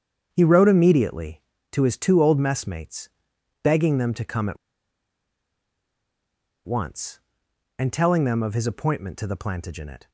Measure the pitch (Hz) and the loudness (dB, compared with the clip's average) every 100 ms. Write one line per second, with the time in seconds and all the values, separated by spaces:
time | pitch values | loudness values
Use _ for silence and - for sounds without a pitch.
0 | _ _ _ - 165 175 202 190 175 156 | _ _ _ 2 6 6 6 6 6 4
1 | 104 80 78 80 _ _ _ - 131 - | 0 -4 -12 -12 _ _ _ -2 0 0
2 | - 180 151 147 139 135 - 82 76 - | 0 4 4 2 0 -4 -8 -10 -12 -16
3 | - _ _ _ _ _ 147 160 160 139 | -20 _ _ _ _ _ 0 2 2 0
4 | 120 113 113 117 104 - _ _ _ _ | -2 -4 -6 -4 -4 -6 _ _ _ _
5 | _ _ _ _ _ _ _ _ _ _ | _ _ _ _ _ _ _ _ _ _
6 | _ _ _ _ _ _ 85 117 78 - | _ _ _ _ _ _ -8 -6 -6 -10
7 | - - _ _ _ _ _ - 131 147 | -16 -16 _ _ _ _ _ -6 -6 0
8 | 170 175 135 113 110 110 113 - 156 151 | 0 2 0 0 -2 -2 -4 -4 -4 -4
9 | 95 76 101 98 104 90 87 80 73 64 | -8 -10 -8 -6 -6 -8 -8 -12 -14 -16
10 | _ | _